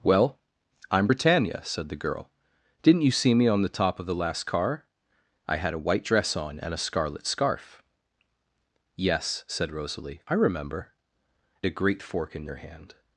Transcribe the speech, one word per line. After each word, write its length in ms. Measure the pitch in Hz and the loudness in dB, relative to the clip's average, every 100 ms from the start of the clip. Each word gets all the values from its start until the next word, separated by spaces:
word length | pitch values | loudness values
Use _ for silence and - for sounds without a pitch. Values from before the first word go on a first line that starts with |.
'Well, 360 | 92 95 131 - _ _ _ _ - | 4 4 4 0 _ _ _ _ -2
I'm 180 | 95 104 | 2 4
Britannia,' 560 | 127 165 170 98 - | 4 4 2 0 -4
said 260 | - - 78 | -8 -8 -8
the 60 | 76 | -6
girl; 340 | 78 - - _ _ _ _ _ | -4 -6 -10 _ _ _ _ _
'didn't 200 | - 170 | 6 6
you 100 | 143 | 4
see 220 | - 131 | 4 4
me 140 | 117 120 | 6 4
on 140 | 104 | 4
the 60 | 95 | 0
top 320 | - 95 - | 0 -2 0
of 60 | 87 | -6
the 100 | 87 | -2
last 280 | 85 82 | -2 -4
car? 420 | - 90 101 151 _ _ _ _ _ _ - | -4 -2 -2 -4 _ _ _ _ _ _ -6
I 100 | 80 | -2
had 160 | 85 | -2
a 40 | 80 | -2
white 260 | 78 98 | -2 -2
dress 320 | - 110 - - | 2 2 2 -6
on 240 | 76 73 | -6 -8
and 140 | 80 | -8
a 40 | 80 | -6
scarlet 480 | - - 78 73 - | -4 -2 -2 -4 -8
scarf.' 560 | - 139 - - - _ _ _ _ _ _ _ _ _ _ _ - | -2 -2 -2 -10 -20 _ _ _ _ _ _ _ _ _ _ _ -2
'Yes,' 480 | 92 78 - - - | 0 0 -4 -8 -10
said 240 | - 80 | -6 -6
Rosalie, 500 | 78 73 - 73 73 - | -6 -8 -8 -10 -12 -4
'I 60 | |
remember; 600 | 185 190 82 73 85 - _ _ _ _ _ _ _ | 0 0 0 -6 -8 -10 _ _ _ _ _ _ _
a 60 | 95 | -6
great 300 | 80 95 98 | 0 0 0
fork 340 | - 90 78 | -4 -6 -6
in 100 | 80 | -8
your 120 | 73 69 | -10 -12
hand.' 380 | 78 82 85 - _ | -14 -18 -20 -20 _